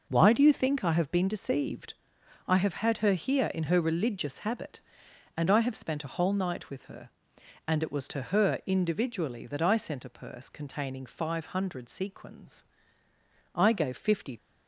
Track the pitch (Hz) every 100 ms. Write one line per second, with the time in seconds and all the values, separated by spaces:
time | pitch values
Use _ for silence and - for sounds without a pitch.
0 | _ 120 180 233 294 285 262 277 180 160
1 | 160 175 190 208 - 277 123 - - -
2 | _ _ _ - - 185 190 - 226 220
3 | 214 185 - 277 180 165 147 180 160 165
4 | 233 196 143 - 214 233 - - _ -
5 | - - _ - 165 214 233 214 - 151
6 | 131 - 180 202 180 170 - 135 - -
7 | - _ _ _ - - - 156 156 147
8 | - 147 123 202 196 139 - 190 170 160
9 | 240 214 147 120 117 143 170 214 - 139
10 | 127 - 123 - - - 143 - 139 131
11 | 131 - 160 165 - 185 190 135 120 -
12 | 196 - - - - - - _ _ _
13 | _ _ _ _ _ - 202 208 139 127
14 | - 208 - 117 _ _